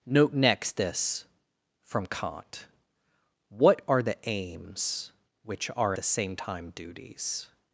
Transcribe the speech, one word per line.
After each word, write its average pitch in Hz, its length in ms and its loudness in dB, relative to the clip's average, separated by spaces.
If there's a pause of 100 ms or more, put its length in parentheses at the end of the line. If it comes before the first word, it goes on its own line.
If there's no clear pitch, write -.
Note 147 260 6
next 135 440 4
this, - 480 -2 (580)
from 98 240 -4
Kant: - 580 -8 (840)
What 135 380 6
are 131 140 4
the 113 220 -2
aims 90 880 -6 (320)
which - 340 -6
are 107 200 2
the 92 60 -6
same 95 340 -2
time 87 340 -8
duties? - 800 -10 (260)